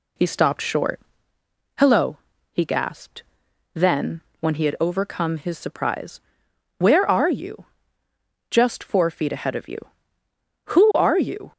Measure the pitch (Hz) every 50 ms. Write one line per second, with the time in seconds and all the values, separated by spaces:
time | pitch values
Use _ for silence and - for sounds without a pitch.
0 | _ _ _ _ 180 175 - - 160 165 - - - - - 151 - - - _
1 | _ _ _ _ _ _ _ _ _ _ _ _ _ _ _ - 285 277 240 180
2 | 139 131 151 _ _ _ _ _ _ _ _ - 165 - - 135 131 - 156 -
3 | - _ _ - _ _ _ _ _ _ _ _ _ _ _ 160 170 185 151 143
4 | 147 156 165 165 _ _ _ _ - 160 151 151 160 147 143 - 165 175 175 190
5 | 202 - - - 170 160 165 151 - 180 165 - - 160 _ - 135 123 - -
6 | - - - - _ _ _ _ _ _ _ _ _ _ _ _ 175 196 277 359
7 | 403 - 185 190 269 370 285 156 - - - - - _ _ _ _ _ _ _
8 | _ _ _ _ _ _ _ _ _ _ - 233 240 240 - - - _ - 196
9 | 170 165 - - 156 143 139 135 - 139 - 120 - - 60 - - _ _ _
10 | _ _ _ _ _ _ _ _ _ _ _ _ _ - - 339 415 440 - -
11 | 165 196 302 381 247 147 131 - - - _